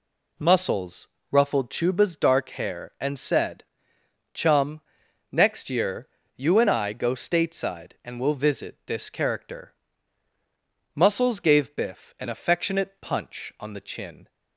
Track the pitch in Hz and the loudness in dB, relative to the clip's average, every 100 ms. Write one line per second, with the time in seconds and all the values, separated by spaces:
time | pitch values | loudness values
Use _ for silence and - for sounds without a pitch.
0 | _ _ _ _ 151 180 - 104 90 - | _ _ _ _ 4 4 4 -2 -4 -12
1 | - _ _ 139 139 143 123 - 170 180 | -18 _ _ 2 4 0 0 0 0 2
2 | 208 160 139 131 - - 107 87 87 _ | 0 2 2 2 0 -6 -6 -6 -12 _
3 | 139 139 - 160 101 87 _ _ _ _ | -6 -2 0 0 0 -8 _ _ _ _
4 | _ _ _ - 165 147 139 156 _ _ | _ _ _ -2 2 2 0 -6 _ _
5 | _ _ _ 139 214 - - 123 101 95 | _ _ _ 2 2 0 -4 -2 -2 -4
6 | 131 _ _ - 139 202 233 123 104 117 | -12 _ _ -4 2 4 4 2 -2 -2
7 | 120 127 - 170 165 - 110 85 82 _ | -2 -2 -2 0 -2 -4 -6 -6 -14 _
8 | 123 123 131 143 147 135 92 - - 113 | -12 -2 -2 2 0 0 -8 -12 -8 -6
9 | - - 143 110 - 80 85 _ _ _ | -6 -4 -4 -4 -8 -14 -14 _ _ _
10 | _ _ _ _ _ _ _ _ _ - | _ _ _ _ _ _ _ _ _ 2
11 | 190 - 247 208 165 147 131 - 101 92 | 2 4 0 2 4 4 4 -6 -6 -6
12 | - _ 107 113 - 175 - 196 190 _ | -20 _ -8 -6 -2 -2 0 -2 -4 _
13 | - 127 76 - - _ 107 101 - - | -4 -4 -4 -12 -14 _ -10 -10 -10 -10
14 | 92 78 - _ _ | -10 -12 -20 _ _